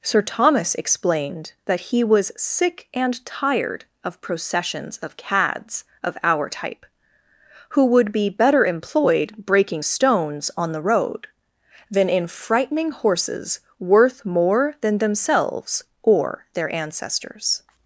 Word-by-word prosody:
Sir 220 -4 +3
Thomas 230 - +3
explained 160 -2 -1
that 185 -2 0
he 240 -1 +2
was 215 -4 +3
sick 355 +2 0
and 255 -1 -2
tired 275 0 -3 0.2
of - - -8
processions - - -3
of - - -12
cads - - -1 0.2
of - - -5
our - - +2
type, - - -9 0.8
who 275 -2 +4
would 245 -3 +4
be 210 -2 0
better 245 +9 +4
employed 175 - 0
breaking 195 -6 +1
stones 155 - +2
on 170 0 -3
the 155 -1 -6
road 220 +7 -1 0.6
than 195 -3 +2
in 180 -1 0
frightening 265 - -1
horses 200 - -1 0.2
worth 230 +8 +4
more 195 +11 +1
than 215 -1 0
themselves 300 - +1 0.2
or 440 +1 +2
their - - -4
ancestors. 155 -2 -2
215 Hz, 125 wpm, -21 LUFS, 180-260 Hz, 0.8 s, who